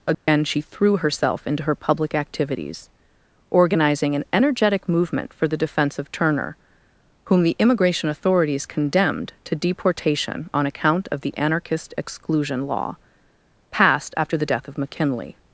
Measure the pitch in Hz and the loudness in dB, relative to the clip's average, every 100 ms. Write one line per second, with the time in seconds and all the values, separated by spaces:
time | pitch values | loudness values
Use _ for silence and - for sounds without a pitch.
0 | - 160 - 151 151 151 - - 208 196 | -2 -2 2 2 2 -4 -6 0 2 2
1 | 156 - 131 87 - 147 151 147 - 151 | 0 0 -2 -2 -4 -4 -2 -2 0 0
2 | 156 151 147 - 143 131 71 82 - _ | 0 -4 -4 -4 -4 -4 -6 -12 -18 _
3 | _ _ _ _ _ 180 175 160 151 147 | _ _ _ _ _ 4 4 4 2 2
4 | 147 143 - 190 277 254 214 196 - 170 | 0 -2 0 2 2 2 2 2 0 0
5 | 175 135 - - 156 156 156 - 143 - | 0 -4 -6 -4 -2 0 -2 0 -2 -2
6 | 139 - 160 143 - - _ _ _ _ | -10 0 0 2 -4 -10 _ _ _ _
7 | _ _ - 185 165 - 220 247 180 175 | _ _ 0 2 4 2 2 4 2 2
8 | 156 151 190 185 151 139 - - 147 180 | -4 -2 2 2 2 -2 -4 -2 2 2
9 | 175 82 85 _ - 156 175 185 190 170 | 2 -2 -8 _ -6 -2 -2 0 -2 0
10 | 156 147 - - 165 143 143 - 156 175 | 0 0 -4 -8 -4 -2 -2 0 2 2
11 | - 143 - - 151 160 - 160 - - | -2 -6 -6 -2 0 -2 -2 -6 -4 -10
12 | - - - 156 147 131 139 123 - - | -8 -10 -2 -2 0 -4 -4 -4 -4 -10
13 | _ _ _ _ _ _ _ - 185 143 | _ _ _ _ _ _ _ 2 4 4
14 | - - 156 156 151 120 - 143 139 - | -2 -6 -2 -2 -2 -4 -4 -8 -8 -2
15 | 147 120 69 - _ | -2 -2 -8 -16 _